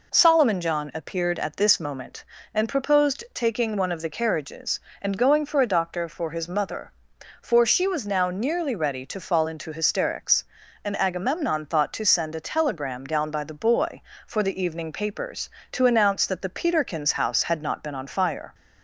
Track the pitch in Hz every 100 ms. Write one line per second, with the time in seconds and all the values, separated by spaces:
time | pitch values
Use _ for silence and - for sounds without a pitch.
0 | _ - 339 330 262 190 170 151 147 160
1 | - 180 175 175 156 - 208 - 156 135
2 | 127 - - - - 214 220 277 262 294
3 | 294 277 - - 233 226 226 214 185 165
4 | 160 - 233 170 143 85 - - - -
5 | 196 196 254 302 294 294 240 180 165 175
6 | 170 - 165 165 165 190 196 - - _
7 | _ _ - - - 240 233 - 381 349
8 | 202 190 180 180 254 349 311 190 151 131
9 | 131 190 - 170 160 160 - 151 160 196
10 | 151 - - - - - - - 208 196
11 | 190 175 202 349 254 156 151 160 147 -
12 | 214 - 156 160 - 320 311 175 139 127
13 | 135 151 156 151 151 151 220 220 123 -
14 | - - - 214 196 185 180 160 160 -
15 | 208 185 117 - - - - - 254 233
16 | 208 196 - 185 185 - 339 330 269 160
17 | 147 - 120 - - 165 147 95 151 139
18 | 135 - 185 123 - _ _ _